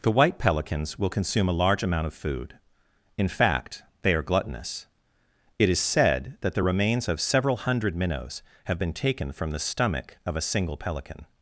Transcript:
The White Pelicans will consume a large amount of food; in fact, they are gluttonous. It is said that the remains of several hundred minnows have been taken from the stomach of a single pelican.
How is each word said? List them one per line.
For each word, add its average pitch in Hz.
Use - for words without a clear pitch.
The 110
White 139
Pelicans 78
will 98
consume 98
a 87
large 98
amount 82
of 76
food; 67
in 98
fact, 85
they 92
are 80
gluttonous. 90
It 104
is 90
said 113
that -
the -
remains 101
of 82
several 131
hundred 107
minnows 76
have 87
been 85
taken 87
from 80
the 76
stomach -
of 80
a 80
single 85
pelican. -